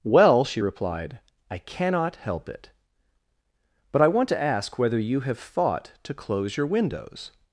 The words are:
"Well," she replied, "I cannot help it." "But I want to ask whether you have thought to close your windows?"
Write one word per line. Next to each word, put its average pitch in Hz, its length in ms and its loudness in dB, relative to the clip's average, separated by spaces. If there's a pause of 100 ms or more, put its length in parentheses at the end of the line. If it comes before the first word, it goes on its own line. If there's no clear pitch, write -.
"Well," 131 400 8
she 113 180 -4
replied, 90 600 -4 (320)
"I 92 60 -8
cannot 175 600 -2
help 87 300 -6
it." - 220 -14 (1200)
"But 139 100 2
I 151 60 8
want 233 220 2
to - 120 -2
ask 127 380 -2
whether 117 200 2
you 120 220 -2
have 123 180 -6
thought - 540 -4 (100)
to - 100 -10
close 101 440 -4
your 147 100 -2
windows?" 156 640 -4 (220)